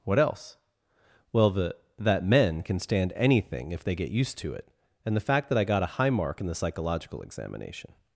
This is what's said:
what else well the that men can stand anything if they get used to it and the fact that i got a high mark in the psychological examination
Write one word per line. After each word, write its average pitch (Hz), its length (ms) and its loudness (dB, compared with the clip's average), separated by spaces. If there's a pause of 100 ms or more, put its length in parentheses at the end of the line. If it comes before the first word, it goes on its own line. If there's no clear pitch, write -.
what 98 140 2
else - 400 0 (720)
well 107 200 6
the 92 240 -2 (240)
that 98 260 2
men 92 380 4
can 95 160 -2
stand 92 360 0
anything 104 560 2
if 87 120 -8
they 92 100 -2
get 85 160 -4
used 127 300 -2
to 69 160 -6
it - 120 -12 (380)
and 107 100 0
the 107 120 -2
fact 143 220 -2
that 120 100 2
i 104 40 2
got 98 200 2
a - 140 -6
high 131 120 2
mark 90 320 -2
in 98 60 -4
the 82 80 -4
psychological 82 680 -4
examination - 720 -12 (220)